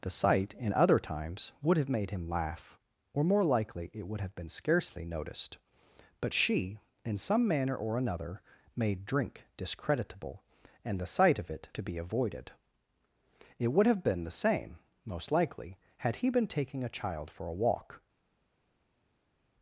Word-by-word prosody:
The 95 - -5
sight 95 +4 +5
in 110 -5 -2
other - - +7
times 80 +6 -6
would 170 +4 +4
have 140 -3 +1
made 110 -7 -1
him 90 -4 -6
laugh, 85 -1 -5 0.3
or 145 - +2
more 200 +5 +5
likely 110 - 0
it 110 -1 -9
would 105 -1 -6
have 95 -1 -6
been 85 -4 -10
scarcely 155 - 0
noticed, 85 0 -6 0.6
but - - -2
She, 100 +4 +3 0.2
in 110 -3 -3
some 215 - +4
manner 135 -9 +1
or 110 0 -3
another, 90 -7 -3 0.4
made 100 -5 -1
drink 135 +1 -2
discreditable, - - -3 0.4
and 100 -6 -3
the 90 - -4
sight - - +7
of - - -7
it - - -9
to - - -5
be 85 - -6
avoided. 110 +7 -3 1.1
It 115 - +1
would 205 - +6
have 220 -7 +4
been 90 - +1
the 85 - -7
same, - - +3 0.3
most - - -7
likely, 95 +2 0 0.2
had 120 -3 -1
he 255 - +1
been 245 -4 +3
taking 140 -5 -3
a 120 - -4
child 75 -9 -5
for - - -10
a - - -5
walk. - - -1
105 Hz, 165 wpm, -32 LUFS, 85-135 Hz, 1.1 s, other